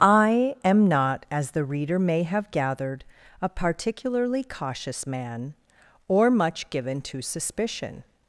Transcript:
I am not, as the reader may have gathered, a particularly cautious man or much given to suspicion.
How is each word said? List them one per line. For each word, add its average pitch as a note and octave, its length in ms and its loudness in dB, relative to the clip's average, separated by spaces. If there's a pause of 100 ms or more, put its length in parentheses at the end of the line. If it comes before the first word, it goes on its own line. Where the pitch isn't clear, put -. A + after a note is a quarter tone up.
I G#3+ 540 6 (100)
am G#3 220 6
not, C3+ 420 2
as C#3+ 220 -2
the D#3 120 -2
reader D3 360 -2
may F3 240 2
have G3+ 260 -4
gathered, C3+ 540 -4 (360)
a F#3 80 -4
particularly B3 960 -2
cautious - 640 -8
man B2+ 480 -8 (540)
or G#3+ 220 4
much F3 400 0
given C3+ 320 -4
to C3+ 200 -12
suspicion. - 840 -8 (240)